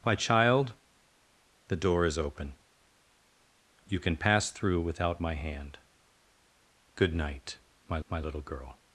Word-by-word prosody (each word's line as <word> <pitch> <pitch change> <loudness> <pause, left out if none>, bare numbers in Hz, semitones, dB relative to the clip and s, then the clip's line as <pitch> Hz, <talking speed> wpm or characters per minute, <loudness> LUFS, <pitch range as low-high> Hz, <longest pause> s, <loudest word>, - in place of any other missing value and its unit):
My 115 -3 +4
child, 120 +4 +5 0.9
the - - -1
door 85 -2 +2
is 80 -1 0
open; 75 -2 -5 1.3
you 95 - -3
can 85 -3 -1
pass 105 +4 +4
through 90 -4 0
without 85 +1 -2
my 80 -1 -2
hand. 70 -2 -9 1.2
Good 95 -4 +3
night, 75 -4 -6 0.3
my 80 - -3
my 85 - -4
little 80 -1 -7
girl." - - -13
85 Hz, 125 wpm, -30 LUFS, 75-95 Hz, 1.3 s, child